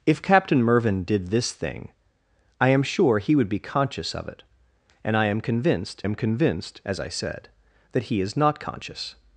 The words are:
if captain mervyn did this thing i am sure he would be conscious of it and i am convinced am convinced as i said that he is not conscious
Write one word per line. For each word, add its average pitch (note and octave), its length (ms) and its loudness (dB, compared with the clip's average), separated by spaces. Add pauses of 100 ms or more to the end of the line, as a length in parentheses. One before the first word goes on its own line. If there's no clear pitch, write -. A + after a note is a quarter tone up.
if D#3 160 2
captain F#3 440 4
mervyn A2+ 400 4
did G2 240 0
this A2+ 240 0
thing - 400 -10 (680)
i B2+ 100 4
am C3+ 120 4
sure C3+ 380 2
he - 160 2
would G#2 140 2
be G2+ 100 -2
conscious - 560 -4
of E2+ 120 -8
it - 140 -14 (640)
and A2 120 0
i A2 120 2
am G#2 140 0
convinced A#2 640 -2
am G#2 140 -4
convinced A2 680 -2
as G2 160 -6
i C2 80 -8
said - 400 -10 (460)
that A#2+ 100 0
he G#2+ 160 -2
is F#2+ 160 -4
not D3+ 240 2
conscious - 560 -12 (200)